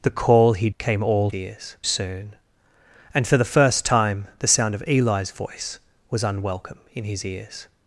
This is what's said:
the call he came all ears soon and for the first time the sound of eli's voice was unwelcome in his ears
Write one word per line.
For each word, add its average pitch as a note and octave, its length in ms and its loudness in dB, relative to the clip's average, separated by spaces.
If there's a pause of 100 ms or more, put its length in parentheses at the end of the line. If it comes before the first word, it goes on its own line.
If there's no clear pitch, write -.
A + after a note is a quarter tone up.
the C3 80 0
call A#2 420 6
he G#2+ 240 -2
came G#2+ 260 -2
all G#2 280 2
ears G2 500 -12
soon G2 540 -6 (760)
and B2+ 120 0
for C#3+ 120 4
the A#2+ 60 4
first C3+ 420 4
time G#2 420 2 (120)
the B2+ 80 -2
sound A2 260 2
of G2+ 120 -8
eli's A#2 460 2
voice - 480 -12 (300)
was A2 140 -4
unwelcome G2 560 -6 (140)
in A#2+ 100 -8
his G#2 200 -8
ears G2 440 -12 (180)